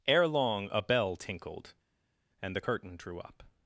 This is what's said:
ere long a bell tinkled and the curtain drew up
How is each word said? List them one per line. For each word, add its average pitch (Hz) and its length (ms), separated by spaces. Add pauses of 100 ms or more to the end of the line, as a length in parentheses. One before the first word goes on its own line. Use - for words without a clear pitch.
ere 165 200
long 117 440
a 107 100
bell 101 340
tinkled 85 600 (680)
and 95 160
the 95 60
curtain 95 380
drew 87 240
up - 240 (220)